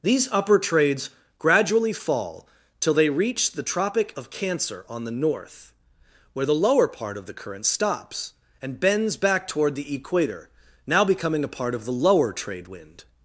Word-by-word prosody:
These 255 +7 +3
upper 200 0 +5
trades 145 -8 +1 0.3
gradually 220 +6 +4
fall - - -4 0.3
till 155 -1 +2
they 155 -1 +5
reach 230 - +1
the - - -7
tropic 200 +4 -1
of - - -12
Cancer 180 -6 -4
on 115 0 -9
the 115 - -7
north, 125 - -4 0.6
where 135 0 -3
the 150 - +3
lower 260 - +4
part 105 -4 -9
of 100 - -13
the - - -13
current 100 +1 -9
stops - - -1 0.3
and 130 -1 -9
bends 205 +3 +2
back 190 -1 +1
toward 150 -3 0
the 145 0 -6
equator, 160 +4 -3 0.4
now 175 +9 +4
becoming 165 -6 0
a 140 - -4
part 120 -1 -5
of 115 -3 -6
the 125 - -4
lower 185 +10 +4
trade 90 -3 -8
wind. 85 -3 -19
155 Hz, 170 wpm, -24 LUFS, 125-195 Hz, 0.6 s, upper